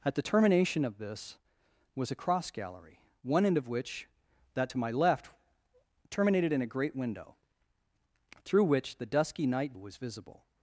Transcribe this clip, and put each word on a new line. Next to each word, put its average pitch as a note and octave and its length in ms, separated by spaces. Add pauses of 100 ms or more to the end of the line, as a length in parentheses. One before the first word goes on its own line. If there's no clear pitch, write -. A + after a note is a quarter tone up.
At C#3+ 120
the C#3+ 80
termination F#3 600
of A2 140
this G#2 400 (580)
was C3 140
a C3 60
cross F3+ 340
gallery, F2+ 500 (220)
one D#3 240
end F#3 120
of B2+ 100
which A#2+ 400 (480)
that B2+ 160
to - 80
my A#2 140
left C#3+ 400 (800)
terminated F#3 440
in C#3 80
a A#2+ 60
great C3+ 280
window, A#2 400 (1080)
through G3+ 180
which C#3+ 340
the B2+ 80
dusky D3 400
night C3 320
was G2 200
visible. G#2+ 480 (180)